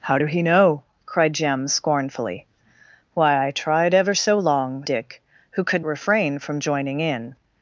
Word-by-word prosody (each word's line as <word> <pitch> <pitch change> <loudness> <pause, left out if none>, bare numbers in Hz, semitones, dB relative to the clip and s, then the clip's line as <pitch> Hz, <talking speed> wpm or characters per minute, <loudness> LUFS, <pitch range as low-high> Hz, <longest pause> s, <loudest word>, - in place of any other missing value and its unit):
"How 135 - +2
do 150 +2 +2
he 170 +3 -1
know?" 170 -3 +4 0.2
cried 160 -3 +1
Jem 140 -3 -1
scornfully. 135 - -2 0.7
"Why, 145 -4 +3
I 140 - -3
tried 160 +5 +1
ever 195 +2 +4
so 210 +1 +3
long," 135 -4 -1
Dick, 125 0 -5 0.3
who 190 - -2
could 180 -3 -1
refrain 155 0 0
from 145 0 -6
joining 140 0 -2
in. 130 -5 -4
150 Hz, 160 wpm, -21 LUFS, 140-170 Hz, 0.7 s, know